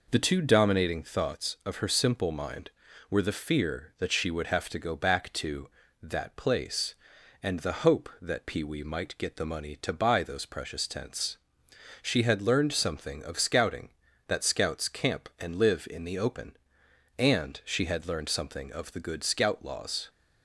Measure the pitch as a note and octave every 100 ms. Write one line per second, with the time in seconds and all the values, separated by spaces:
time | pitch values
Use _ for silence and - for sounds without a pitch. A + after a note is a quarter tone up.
0 | _ A#2+ - F#3 D3 G#2+ G#2 F#2+ F2+ E2
1 | - - D#2 D#2 - - G2+ - G2+ -
2 | B2+ A#2+ F2 D#2 D2 D2+ - _ - -
3 | - G2+ F#2+ - - D#3+ E2+ C2 D2 _
4 | F#2 - F2+ E2 E2 F2 - E2+ E2 D#2+
5 | F#2 F2+ - - D#2 C#2+ C2+ _ _ _
6 | E2 D#2+ - - C#3 A2+ C2 - - -
7 | - - - _ G2+ F2+ F2+ E2+ E3 C3
8 | - - E2+ D#2+ - F2 D2+ D2+ D2+ E2
9 | F#2+ - F2+ - D#2+ D#2+ D2 D2 - E2
10 | A2+ A2+ D#2 C#2 - - C2 - - C#2
11 | C2+ - - - _ _ _ - - -
12 | - B2 A#2 G#2 G2+ C3+ D3 - G2 D2+
13 | - C#2+ - E2+ - C3 G#2 - - _
14 | _ _ - F2+ - - F#2 - - -
15 | C3+ D#2 - _ F2 E2+ A2 E2+ - E2
16 | E2+ F#2 A2+ - A1+ _ _ _ _ _
17 | _ - C3 G#2+ C#2+ - - - E2+ E2+
18 | D#2+ E2 D#2 - D2 - C#2 D2+ - F2+
19 | E2+ D#2 - - G#2+ - C#2 C2+ - -
20 | - _ _ _